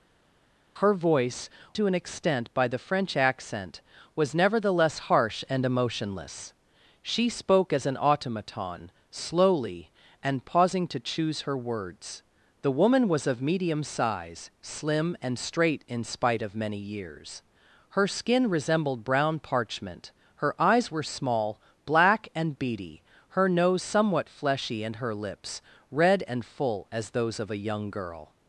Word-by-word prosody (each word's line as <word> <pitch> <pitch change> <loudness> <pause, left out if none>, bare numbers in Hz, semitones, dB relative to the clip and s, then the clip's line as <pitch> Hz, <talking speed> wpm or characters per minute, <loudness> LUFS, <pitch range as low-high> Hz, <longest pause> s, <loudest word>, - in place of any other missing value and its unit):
Her 205 +1 +6
voice, 155 - +1 0.3
to 210 -1 +2
an 190 - +2
extent 155 -8 -2
by 130 -2 +3
the 125 +1 -5
French 190 -2 -1
accent, 115 - 0 0.4
was 155 0 0
nevertheless 190 - +3
harsh - - +3
and 135 -1 0
emotionless. 120 -6 -3 0.5
She 235 +1 +1
spoke 190 -5 +3
as 145 -1 +1
an 135 -2 -1
automaton, 105 - -2 0.2
slowly, 160 - +1 0.3
and 135 -2 -2
pausing 180 -1 +3
to 140 - -5
choose 155 +5 -2
her 140 -1 -3
words. 115 -8 -7 0.4
The 140 - +1
woman 230 - +5
was 155 -7 +1
of 135 -4 -1
medium 160 0 0
size, 95 -10 -4
slim 155 +3 -2
and 125 -2 -4
straight 165 -5 +1
in 120 -1 -5
spite 115 0 0
of 110 0 -8
many 105 -2 -4
years. 100 -6 -11 0.5
Her 195 0 +3
skin 245 +4 +2
resembled 155 - 0
brown 150 +4 +2
parchment; 105 - -4 0.3
her 145 +1 0
eyes 220 +6 +5
were 155 -5 -4
small, 110 -5 -2 0.2
black 180 +9 +6
and 160 -4 -3
beady; 100 - -6 0.3
her 190 0 +3
nose 180 0 +3
somewhat 200 -4 +2
fleshy 130 -6 -2
and 110 0 -6
her 120 -3 -4
lips 105 -2 -8 0.3
red 175 +8 +4
and 120 -2 -5
full - - -4
as 110 -2 -6
those 115 -3 -2
of - - -5
a 105 -2 -6
young 105 -1 -4
girl. 85 -7 -10
135 Hz, 145 wpm, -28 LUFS, 110-170 Hz, 0.5 s, Her